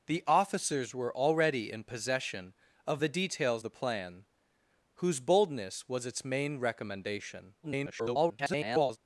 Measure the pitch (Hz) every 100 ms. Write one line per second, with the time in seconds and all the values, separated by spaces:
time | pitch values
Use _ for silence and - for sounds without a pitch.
0 | - 160 - 165 196 202 - 143 117 127
1 | 120 - 143 160 156 131 107 113 - 123
2 | 113 131 - 101 92 _ _ _ - 147
3 | 156 175 185 - 131 117 110 - 127 110
4 | 90 90 101 _ _ _ _ _ _ -
5 | 180 139 127 185 202 135 95 - - 127
6 | 123 - 131 131 143 143 120 - 110 98
7 | 98 104 - 92 95 _ 151 139 151 -
8 | 117 127 170 - 143 147 113 139 135 110